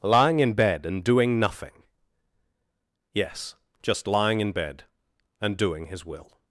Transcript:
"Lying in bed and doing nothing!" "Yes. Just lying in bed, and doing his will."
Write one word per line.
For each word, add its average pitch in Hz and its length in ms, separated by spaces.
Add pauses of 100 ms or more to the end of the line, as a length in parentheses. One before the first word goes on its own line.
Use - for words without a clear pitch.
"Lying 131 380
in 127 140
bed 98 320
and 90 180
doing 123 360
nothing!" - 440 (1300)
"Yes. - 420 (260)
Just - 260
lying 104 340
in 104 100
bed, 76 320 (560)
and 104 180
doing 82 300
his 85 180
will." 76 260 (200)